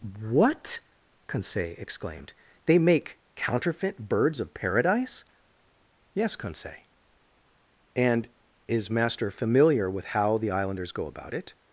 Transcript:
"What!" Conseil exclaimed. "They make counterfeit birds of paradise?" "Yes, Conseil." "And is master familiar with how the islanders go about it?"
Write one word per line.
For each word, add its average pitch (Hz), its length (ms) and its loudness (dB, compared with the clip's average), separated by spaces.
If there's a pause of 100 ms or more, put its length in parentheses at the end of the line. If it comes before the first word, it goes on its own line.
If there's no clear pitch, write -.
(180)
"What!" 131 600 2 (480)
Conseil 90 500 -4
exclaimed. - 560 -8 (320)
"They 170 140 6
make 165 400 2 (160)
counterfeit 123 720 -2
birds 120 320 2
of 95 140 -6
paradise?" 175 720 0 (880)
"Yes, 110 240 -2
Conseil." - 480 -8 (1120)
"And 120 320 2 (400)
is 110 200 0
master 113 400 0
familiar 117 640 4
with 95 140 -6 (100)
how 107 220 2
the 107 140 -2
islanders 95 420 -4
go 87 120 -4
about 65 280 -12
it?" 160 200 -10 (200)